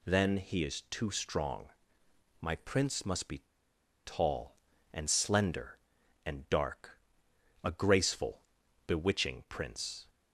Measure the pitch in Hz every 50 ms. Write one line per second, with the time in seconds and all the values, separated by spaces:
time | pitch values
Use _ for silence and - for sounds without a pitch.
0 | - 95 92 95 98 98 98 98 95 - - 90 78 69 - - - _ - -
1 | 120 101 - - - - - 85 76 69 62 50 50 - _ _ _ _ _ _
2 | _ _ _ _ _ _ _ _ - 80 80 - _ - - 131 139 139 - -
3 | - 101 90 - - - 71 - _ _ _ _ _ _ _ _ _ _ _ _
4 | _ - - - 87 76 69 62 - - _ _ _ _ _ _ _ _ - 85
5 | - 78 - - - - 104 104 104 90 78 - 60 - - _ _ _ _ _
6 | _ _ _ _ _ 82 73 69 67 _ - 76 71 64 - _ - - - _
7 | _ _ _ _ _ _ _ _ _ _ _ _ - 90 85 - - 98 98 95
8 | 87 - - - - 60 - - _ _ _ _ _ _ _ _ _ - 90 80
9 | 78 95 95 - - 67 64 - - _ - - 78 60 - - - - - -
10 | - _ _ _ _ _